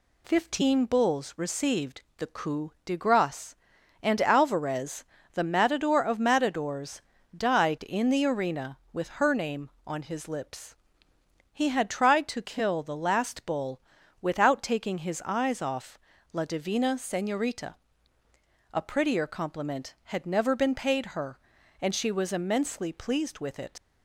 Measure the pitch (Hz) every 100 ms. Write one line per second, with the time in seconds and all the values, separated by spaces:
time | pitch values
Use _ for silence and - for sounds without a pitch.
0 | _ _ - 330 - - 269 269 247 247
1 | 220 147 139 - 175 - 285 214 139 -
2 | _ _ 151 - 160 147 151 _ - 175
3 | 208 233 147 - - - _ _ _ _
4 | 214 214 - 233 294 185 143 131 143 -
5 | - _ _ - 170 175 233 285 302 302
6 | 202 220 226 262 240 165 147 139 143 -
7 | _ _ _ 170 233 247 160 156 - 190
8 | 240 277 285 226 185 156 131 139 _ -
9 | 214 - 294 262 156 143 143 _ - 151
10 | 151 160 156 151 - - - _ _ _
11 | _ _ _ _ _ - 294 262 220 -
12 | 254 302 302 247 - - 220 165 151 151
13 | 170 208 247 - - 147 135 131 _ _
14 | _ _ 180 180 214 277 - 226 208 180
15 | 170 160 - 214 262 247 143 127 - -
16 | _ _ _ 170 160 160 160 220 254 262
17 | - 185 208 202 233 - - - _ _
18 | _ _ _ _ _ _ _ 160 - 277
19 | 302 202 151 - 156 156 147 139 131 _
20 | - 185 175 190 226 262 269 262 269 269
21 | 202 170 139 - _ _ _ _ 190 -
22 | 226 190 185 185 185 233 285 - 170 -
23 | - 277 311 - 143 - 127 - _ _